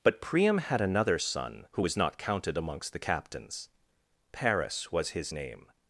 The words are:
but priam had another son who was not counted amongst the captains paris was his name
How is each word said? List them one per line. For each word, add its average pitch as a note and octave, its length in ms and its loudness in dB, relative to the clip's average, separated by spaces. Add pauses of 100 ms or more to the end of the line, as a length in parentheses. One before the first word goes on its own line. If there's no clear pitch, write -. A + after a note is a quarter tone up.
but - 180 4
priam G3+ 360 4
had C#3+ 240 0
another G2 380 4
son A#1 540 -6
who - 80 0
was F2+ 180 2
not F2 220 0
counted F#2 380 -2
amongst D#2 360 -4
the - 60 -10
captains - 720 -6 (640)
paris G#2 640 0
was E2 180 0
his D#2 240 -6
name C2+ 360 -10 (220)